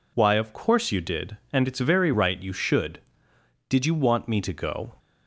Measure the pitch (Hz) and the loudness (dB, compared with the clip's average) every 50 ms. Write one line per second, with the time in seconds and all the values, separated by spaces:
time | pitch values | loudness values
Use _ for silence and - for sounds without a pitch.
0 | _ _ _ 120 110 104 104 107 110 - - - - - 233 233 226 - 104 92 | _ _ _ 2 4 4 4 2 0 -4 -10 -4 0 2 2 2 2 0 -2 -2
1 | 85 90 87 78 85 95 107 - _ _ - 135 131 131 127 - 127 135 175 190 | -2 -2 -6 -6 -6 -8 -12 -16 _ _ 0 0 0 0 0 -2 0 2 2 2
2 | 185 165 127 107 95 90 92 90 92 95 92 - - - 151 120 82 76 78 - | 2 2 2 2 2 2 0 -4 -6 -8 -6 -6 -2 0 0 0 0 -2 -10 -14
3 | _ _ _ _ _ _ _ _ _ _ _ _ _ _ - 131 123 156 165 156 | _ _ _ _ _ _ _ _ _ _ _ _ _ _ 0 0 2 0 0 2
4 | 139 120 117 113 - - 113 104 92 - 85 - - 78 76 - 113 117 - _ | 2 2 2 2 0 0 -2 0 0 -2 -6 -4 -4 -4 -4 -6 -8 -10 -14 _
5 | _ _ _ _ _ | _ _ _ _ _